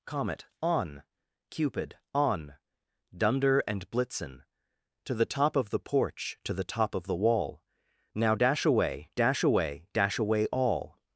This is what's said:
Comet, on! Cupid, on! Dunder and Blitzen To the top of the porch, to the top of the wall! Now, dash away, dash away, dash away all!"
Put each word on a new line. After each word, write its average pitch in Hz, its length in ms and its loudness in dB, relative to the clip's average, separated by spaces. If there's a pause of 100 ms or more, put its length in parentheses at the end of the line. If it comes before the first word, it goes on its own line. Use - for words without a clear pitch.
Comet, 123 400 -4 (180)
on! 98 400 -2 (480)
Cupid, 104 460 -2 (160)
on! 92 420 0 (600)
Dunder 135 520 2
and 101 240 -6
Blitzen 73 500 -4 (640)
To 135 80 -4
the 110 140 2
top 143 280 0
of 127 140 0
the 107 100 -2
porch, - 640 -2
to 98 100 -6
the 92 100 -2
top 110 320 -2
of 87 100 -4
the 92 100 -2
wall! 101 460 0 (520)
Now, 110 220 2
dash 123 320 2
away, 82 480 2
dash 120 280 0
away, 85 500 2
dash 101 260 0
away 107 340 2
all!" 98 460 -2 (160)